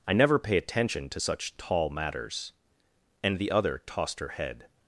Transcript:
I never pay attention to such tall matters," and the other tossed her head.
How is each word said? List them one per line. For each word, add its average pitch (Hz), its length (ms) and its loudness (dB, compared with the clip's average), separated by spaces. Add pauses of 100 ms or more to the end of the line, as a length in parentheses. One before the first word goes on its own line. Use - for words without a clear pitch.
I 95 60 2
never 139 260 6
pay 104 180 2
attention 82 520 -2
to - 100 -8
such - 400 -4
tall 82 320 0
matters," 73 640 -6 (720)
and 98 140 2
the 101 140 -2
other 92 340 2
tossed - 360 -4
her 69 80 -6
head. 64 380 -8 (200)